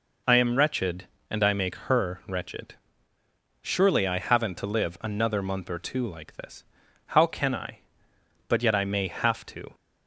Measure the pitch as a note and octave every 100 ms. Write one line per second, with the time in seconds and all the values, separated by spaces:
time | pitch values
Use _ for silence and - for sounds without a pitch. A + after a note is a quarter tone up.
0 | _ _ - B2 A#2+ A#2+ D3+ - F#2 F2+
1 | - _ _ G#2+ G#2 G2+ F#2 - - B2+
2 | F#2 F#2 - F#2 - - - - _ _
3 | _ _ _ _ _ _ - - G3 C3
4 | F#2+ F#2 - A#2+ A2 F2+ G#2 A2 F2 F2+
5 | G#2+ G#2 A2+ G#2 G2 F#2+ F2 F2 - C3
6 | A#2+ E2 D2+ - - - _ _ _ _
7 | _ D#3 E3 - C3+ A#2+ F2+ - _ _
8 | _ _ _ _ _ A#2 A#2 G#2 G2 G2+
9 | F#2+ - A#2+ A#2 - - - - _ _